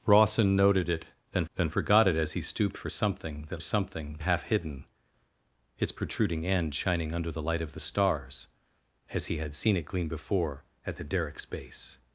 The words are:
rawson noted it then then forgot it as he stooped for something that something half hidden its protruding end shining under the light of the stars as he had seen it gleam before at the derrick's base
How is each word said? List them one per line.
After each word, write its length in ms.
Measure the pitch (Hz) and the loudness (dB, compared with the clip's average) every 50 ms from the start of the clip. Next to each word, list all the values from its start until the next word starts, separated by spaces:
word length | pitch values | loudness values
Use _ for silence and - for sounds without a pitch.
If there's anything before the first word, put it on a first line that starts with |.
| _ | _
rawson 480 | - 101 104 110 101 - - 107 98 98 | 8 8 8 8 6 4 4 4 4 6
noted 340 | 98 98 98 98 95 87 87 | 6 6 6 4 4 2 0
it 160 | 85 82 - - _ _ _ _ | -2 -2 -4 -12 _ _ _ _
then 140 | - 95 85 - _ | -2 -2 -2 -2 _
then 140 | - 90 82 | -2 -2 0
forgot 400 | - - 78 - 104 107 110 92 | 0 -2 2 4 4 6 6 4
it 80 | 80 | 2
as 160 | 80 80 76 | 2 0 0
he 80 | - 87 | -2 -2
stooped 380 | 78 - - - 107 98 - - | -4 -2 0 0 0 0 0 -4
for 100 | - | -6
something 600 | - - - - 101 80 - - 80 76 76 76 - | -6 -2 0 0 -2 -2 -4 -6 -8 -8 -8 -8 -8
that 140 | 87 78 | -6 -4
something 600 | - - - 104 92 - - 82 78 73 76 76 | -2 0 0 0 0 -2 -6 -8 -8 -8 -8 -4
half 240 | 80 92 87 85 - | 0 0 0 0 2
hidden 420 | - 110 98 82 80 71 69 - _ _ _ _ _ _ _ _ _ _ _ _ _ _ _ _ _ _ - | 0 0 0 0 -4 -8 -8 -12 _ _ _ _ _ _ _ _ _ _ _ _ _ _ _ _ _ _ -4
its 120 | 104 - | -4 -4
protruding 540 | - - 101 82 - - 110 82 85 80 80 | -2 -6 -6 -4 0 0 0 0 0 -2 0
end 300 | 92 95 90 85 78 - | 0 0 0 0 -2 -4
shining 400 | - - 98 87 85 82 78 82 | -2 0 0 0 0 0 -2 -2
under 160 | 85 82 85 | -2 -4 -2
the 100 | 76 80 | -4 -4
light 220 | 76 80 82 82 82 | -2 -2 0 -2 -2
of 100 | 76 73 | -4 -6
the 60 | - | -6
stars 680 | - - - 101 98 95 82 73 67 67 - - - _ _ _ _ _ _ _ _ _ _ _ _ _ | -6 -2 0 2 2 2 2 0 -4 -10 -12 -12 -14 _ _ _ _ _ _ _ _ _ _ _ _ _
as 160 | - 90 - | -4 -4 -2
he 140 | - 87 76 | -2 -4 -4
had 160 | 78 76 76 | -4 -4 -6
seen 200 | - - 113 101 | -2 0 2 2
it 120 | 87 78 | 0 -2
gleam 200 | - - 92 85 | -2 -4 -2 -2
before 560 | 78 80 76 - - 104 95 85 76 69 69 _ _ _ _ _ | -2 -4 -6 -4 -2 0 0 0 0 -4 -8 _ _ _ _ _
at 120 | 101 82 | -8 -8
the 60 | - 80 | -8 -6
derrick's 440 | 73 92 90 82 73 71 - - | -4 -2 -2 -2 -4 -6 -12 -10
base 500 | _ - 76 69 73 - - - - - _ _ _ | _ -8 -10 -10 -12 -14 -14 -14 -14 -16 _ _ _